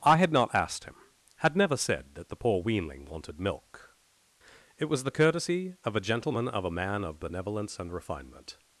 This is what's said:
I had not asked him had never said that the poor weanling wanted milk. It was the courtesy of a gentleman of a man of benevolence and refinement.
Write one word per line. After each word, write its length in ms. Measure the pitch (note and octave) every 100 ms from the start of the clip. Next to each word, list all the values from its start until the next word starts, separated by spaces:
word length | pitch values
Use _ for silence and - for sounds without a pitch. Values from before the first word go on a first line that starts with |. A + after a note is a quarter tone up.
I 140 | C#3+ D#3+
had 140 | F3+
not 220 | D3+ A2+
asked 320 | G2+ D#2+ -
him 100 | - - - _ _ _
had 140 | D#3+
never 200 | E3 G3
said 380 | C3+ - E2 -
that 160 | - E2+
the 60 |
poor 260 | - A#2+ F#2+
weanling 480 | F#2+ G#2+ D#2+ C2+ C#2+
wanted 300 | D#2 - D2
milk. 580 | F#2+ C#2+ _ - - _ _ _ _ _ - - _ _
It 80 |
was 180 | D#3 D3
the 60 | C3
courtesy 640 | - D#3 E3 - F3+ F#3 F3+
of 120 | A#2+
a 40 | G#2
gentleman 480 | F#2 A2+ D3 A#2 B2
of 160 | A2
a 60 | F#2
man 340 | E2+ F#2 G2+
of 160 | F#2 D#2
benevolence 600 | E2 F2 F#2 G#2+ G#2 -
and 120 | F2
refinement. 680 | F2 - D2 C2 C2+ - - _ _